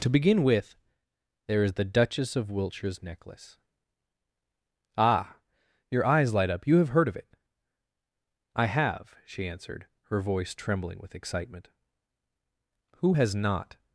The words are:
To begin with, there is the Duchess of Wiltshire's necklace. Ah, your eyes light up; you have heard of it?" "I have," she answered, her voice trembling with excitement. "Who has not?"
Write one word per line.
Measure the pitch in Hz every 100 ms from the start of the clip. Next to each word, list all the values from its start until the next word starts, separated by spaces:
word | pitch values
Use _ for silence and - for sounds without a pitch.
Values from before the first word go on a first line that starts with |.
To | 123
begin | 143 160 214
with, | 131 110 - - _ _ _ _ _ _ -
there | 107
is | 101
the | 95
Duchess | 98 120 120 - 131 135
of | 104
Wiltshire's | 101 98 - 101 90
necklace. | 90 82 - - - _ _ _ _ _ _ _ _ _ _ _ _ _ _ -
Ah, | 113 104 95 - _ _ _ _ _
your | 123 120
eyes | 151 131
light | 104 92
up; | 90 -
you | 170
have | 156
heard | 151 139
of | -
it?" | _ _ _ _ _ _ _ _ _ _ _ _ _
"I | 117 113
have," | 139 139 87 - -
she | - - 92
answered, | 92 - - - _ _
her | 104
voice | 98 95 95
trembling | - - 98 87 95
with | -
excitement. | - - 90 87 90 - _ _ _ _ _ _ _ _ _ _ _ _ _
"Who | 180
has | 160 117
not?" | 101 104 92 - - _